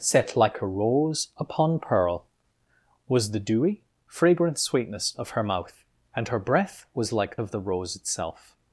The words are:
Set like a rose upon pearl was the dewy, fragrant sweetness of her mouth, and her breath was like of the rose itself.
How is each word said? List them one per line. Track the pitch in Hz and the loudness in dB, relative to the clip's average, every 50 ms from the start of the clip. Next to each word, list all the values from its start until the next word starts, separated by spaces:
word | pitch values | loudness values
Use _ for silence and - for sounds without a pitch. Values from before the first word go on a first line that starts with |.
Set | - - - 135 117 - - | 0 4 4 4 2 4 4
like | 127 110 104 - - - | 4 4 4 4 -4 -6
a | |
rose | 95 95 98 104 113 123 143 151 160 156 - - _ _ | -4 -2 0 0 2 2 2 0 0 -2 -4 -6 _ _
upon | - - - - - 156 160 165 | -10 -10 -6 0 2 2 2 2
pearl | 156 - - 120 98 90 87 87 87 _ _ _ _ _ _ _ _ _ _ _ _ _ _ _ _ _ | -2 0 0 2 2 2 2 0 -4 _ _ _ _ _ _ _ _ _ _ _ _ _ _ _ _ _
was | - 127 127 107 104 | 0 0 2 2 0
the | 104 107 | -4 -4
dewy, | 101 107 110 113 143 190 208 - _ _ _ _ _ | 0 0 2 2 2 2 0 -2 _ _ _ _ _
fragrant | _ - - 170 175 175 170 170 170 143 | _ 0 4 6 6 6 6 2 0 0
sweetness | - - - - 131 117 - 104 98 - - - | -4 -4 -2 0 -2 -2 -4 -8 -6 -6 -6 -6
of | - 120 - | -8 -12 -4
her | - 120 107 | -4 -4 -2
mouth, | 101 95 90 87 - - _ _ _ _ _ _ _ _ | -2 -2 -4 -4 -8 -16 _ _ _ _ _ _ _ _
and | 117 110 - | -6 -4 -2
her | 123 110 | -4 -4
breath | 95 117 131 175 196 - - - - _ _ | 0 2 2 2 0 -2 -8 -20 -20 _ _
was | 127 113 104 120 | -4 -2 -2 0
like | 107 101 98 - - | -2 -2 -2 -4 -8
of | 113 98 | -8 -6
the | - 104 | -6 -6
rose | 95 98 92 90 92 87 - | -4 -2 -4 -4 -4 -6 -10
itself. | 95 _ - - - 87 80 - - - - _ _ _ _ | -10 _ -8 -6 -6 -6 -8 -8 -12 -20 -20 _ _ _ _